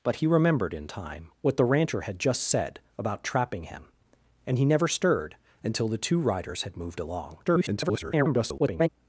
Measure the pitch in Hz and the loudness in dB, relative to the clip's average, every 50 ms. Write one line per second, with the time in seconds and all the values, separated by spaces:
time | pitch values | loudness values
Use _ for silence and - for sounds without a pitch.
0 | _ 120 117 - 156 156 170 160 160 170 160 123 98 82 - 76 73 73 - 101 | _ -2 0 2 2 4 4 6 6 4 4 2 0 -2 -4 -8 -10 -10 -10 -10
1 | 87 76 76 78 82 80 _ _ - 139 135 - 127 120 135 151 165 - - 101 | -10 -10 -10 -12 -14 -18 _ _ -2 0 2 4 4 4 4 2 2 0 -2 -4
2 | - - 98 90 - 131 120 - - - - - 82 - - - _ _ _ - | -4 -6 -6 -2 0 0 0 0 -2 0 0 0 0 -4 -8 -14 _ _ _ -6
3 | 104 110 101 - - - - 131 123 - - 87 80 - - 73 - - _ _ | -4 -4 -6 -4 -8 -2 0 0 0 0 -4 -10 -10 -12 -14 -16 -16 -20 _ _
4 | _ _ _ _ _ _ _ _ _ - 131 120 135 139 151 147 170 160 - - | _ _ _ _ _ _ _ _ _ -2 0 2 4 4 4 4 2 0 0 0
5 | - 185 147 87 78 - - _ _ _ _ _ - 110 110 - 117 110 110 110 | 2 2 2 0 -2 -8 -14 _ _ _ _ _ -6 -4 -2 -2 -2 -2 -2 -4
6 | - - 170 170 156 120 95 92 85 - - - - 98 - 92 85 85 - - | 0 0 0 2 2 0 0 0 -4 -8 -8 -8 -8 -8 -8 -8 -10 -8 -8 -8
7 | 82 76 87 87 76 - - - _ - 175 180 - - 104 104 - 175 147 - | -8 -6 -6 -8 -8 -10 -14 -4 _ 2 4 4 4 0 -2 -2 0 0 0 -2
8 | - - - 156 139 165 127 120 110 - - - 147 135 90 80 165 165 _ _ | -2 0 2 2 2 4 4 2 0 0 0 0 0 0 2 2 0 0 _ _
9 | _ | _